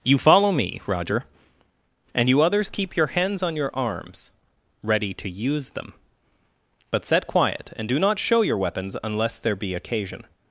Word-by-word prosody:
"You 135 +2 +5
follow 195 +8 +7
me, 125 - -1
Roger; 90 -4 -2 0.9
and 120 0 +3
you 130 +3 +6
others 200 +5 +2
keep 195 -2 -4
your 160 -4 +3
hands 185 +5 -1
on 170 -3 -1
your 145 -3 -1
arms, 125 -5 -5 0.5
ready 105 -2 0
to 100 - -7
use 130 +9 -3
them. - - -10 1.0
But - - -2
set - - +3
quiet, - - 0
and 110 - -6
do 130 +5 +1
not 200 +3 +3
show 230 +3 +3
your - - +1
weapons 95 0 -3
unless 110 +1 -1
there 110 -2 -1
be 95 -1 -5
occasion." 100 +1 -5
130 Hz, 170 wpm, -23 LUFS, 105-175 Hz, 1.0 s, follow